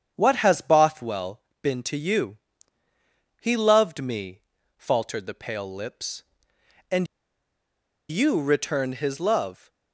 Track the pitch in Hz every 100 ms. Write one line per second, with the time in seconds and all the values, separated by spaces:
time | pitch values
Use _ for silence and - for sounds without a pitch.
0 | _ - 220 254 208 170 - 156 156 -
1 | 117 101 92 110 _ _ 147 127 120 147
2 | 160 214 110 104 _ _ _ _ _ _
3 | _ _ _ _ 233 240 214 214 202 147
4 | 131 110 95 92 _ _ _ _ - 123
5 | 110 110 98 101 - 107 98 95 113 _
6 | - - _ _ _ _ _ _ _ 185
7 | 180 _ _ _ _ _ _ _ _ _
8 | - 165 302 190 143 143 - 143 131 127
9 | 143 135 185 214 98 92 _ _ _